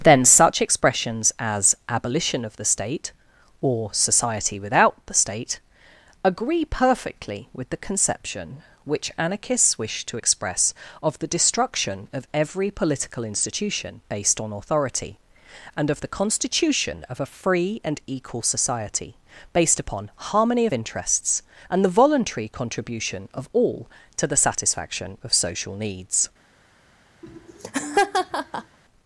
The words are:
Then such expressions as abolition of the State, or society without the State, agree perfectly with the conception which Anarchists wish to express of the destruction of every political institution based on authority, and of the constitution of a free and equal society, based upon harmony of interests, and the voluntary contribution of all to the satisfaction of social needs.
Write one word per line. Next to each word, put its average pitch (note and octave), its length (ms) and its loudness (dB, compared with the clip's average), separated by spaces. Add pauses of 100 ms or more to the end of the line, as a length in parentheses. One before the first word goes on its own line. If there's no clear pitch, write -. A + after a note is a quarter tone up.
Then C3+ 220 10
such - 360 8
expressions - 760 2
as G#2+ 380 2 (120)
abolition B2 560 -2
of A2 140 -10
the G#2+ 80 -8
State, - 460 -2 (500)
or A2+ 320 0
society G#2+ 640 0
without C3 360 4 (100)
the - 80 -12
State, - 460 -2 (640)
agree C4 420 0
perfectly - 880 -2
with - 160 -10
the E3+ 80 -4
conception - 840 -4 (220)
which - 360 -4
Anarchists G3 580 0
wish - 300 -6
to - 100 -8
express - 580 -2 (300)
of D#3 160 -2
the D#3+ 80 -4
destruction - 840 -2
of C3+ 200 -8
every F#3 380 0
political D3 540 -2
institution G#2+ 760 -4 (100)
based G#2 300 0
on G#2+ 140 -6
authority, B2 640 -2 (580)
and D3 140 0
of D3 100 0
the - 80 -6
constitution - 1000 0
of B2+ 100 -8
a C#3 60 -2
free F#3 580 0
and D3+ 240 -2
equal B2+ 360 -8
society, - 760 -2 (340)
based E3+ 300 4
upon G#2 340 -8
harmony A#3 500 2
of G3 100 0
interests, - 680 -2 (300)
and F#3 120 4
the G3 80 6
voluntary A3+ 580 4
contribution A2+ 840 -6
of C3+ 220 -10
all E3 340 2 (300)
to - 80 2
the C#3+ 100 -2
satisfaction - 880 -2
of A#2 80 -2
social F#2+ 420 -2
needs. G2 540 -2 (2750)